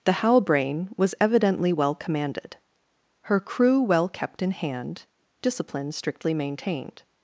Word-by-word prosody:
The 185 - +5
Halbrane 180 - +3
was 190 0 +2
evidently 205 -5 +4
well 145 -4 +1
commanded, 145 -3 -5 0.7
her 200 -1 +2
crew 250 +6 +3
well 175 -7 +3
kept 190 - -8
in 185 +1 0
hand, 145 -2 -7 0.4
discipline 150 - -3
strictly 160 +1 -3
maintained. 145 +1 -6
175 Hz, 125 wpm, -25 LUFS, 145-200 Hz, 0.7 s, The